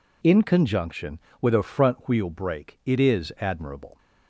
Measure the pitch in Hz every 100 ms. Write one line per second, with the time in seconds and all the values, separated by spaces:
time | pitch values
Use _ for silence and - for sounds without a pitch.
0 | _ _ 160 202 214 180 131 98 85 -
1 | 73 73 _ _ 123 110 - - 135 -
2 | - 117 90 82 92 76 73 _ - 131
3 | 135 104 80 - 98 85 73 69 - -
4 | _ _